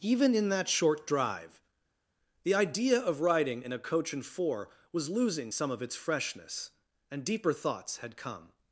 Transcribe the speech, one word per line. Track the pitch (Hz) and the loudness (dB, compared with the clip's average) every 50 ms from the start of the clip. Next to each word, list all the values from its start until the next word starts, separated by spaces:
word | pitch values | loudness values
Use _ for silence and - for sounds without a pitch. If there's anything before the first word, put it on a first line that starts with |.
| 190 | 2
Even | 208 254 240 277 262 233 | 2 4 6 6 6 6
in | 214 208 202 | 4 4 2
that | 196 190 180 | 2 0 2
short | - - - 180 156 151 147 - | 0 2 4 4 4 4 2 0
drive, | - 147 139 131 113 98 85 82 82 - _ _ _ _ _ _ _ _ _ _ _ _ _ _ _ _ _ _ | 0 0 2 2 0 -2 -6 -10 -16 -20 _ _ _ _ _ _ _ _ _ _ _ _ _ _ _ _ _ _
the | 175 196 | 2 4
idea | 196 208 170 135 190 240 269 247 | 4 2 2 0 -2 2 2 2
of | 240 262 175 156 139 | 4 2 0 0 2
riding | 160 175 165 160 151 135 117 120 | 2 4 4 4 4 2 0 -4
in | 123 123 127 | -4 -6 -8
a | |
coach | 120 - - 160 165 151 - - | -6 -4 0 0 0 0 0 -6
and | 139 120 | -6 -8
four | - - - 180 156 127 104 98 - - _ _ _ - | -8 -6 -2 -2 -2 -2 -2 -6 -12 -16 _ _ _ -6
was | 170 147 147 | -4 -4 -2
losing | 190 233 254 226 170 156 120 113 | 0 2 2 2 0 -2 -6 -6
some | 107 - 156 139 | -4 -2 -2 -2
of | 123 107 | -2 -4
its | 123 120 - | -6 -8 -8
freshness, | - - - 156 135 - - - 92 82 - - - - - _ _ _ _ _ _ _ _ | -6 -2 -2 -2 -2 -2 -6 -8 -12 -14 -12 -12 -12 -12 -14 _ _ _ _ _ _ _ _
and | 139 143 127 | -10 -8 -4
deeper | 185 220 220 220 170 139 | -4 -4 0 0 0 0
thoughts | - - 151 120 95 95 - - | 0 -2 -4 -4 -4 -8 -12 -10
had | - - 117 110 | -10 -10 -14 -12
come. | - - 127 120 87 82 82 _ _ _ _ | -12 -10 -10 -10 -10 -14 -20 _ _ _ _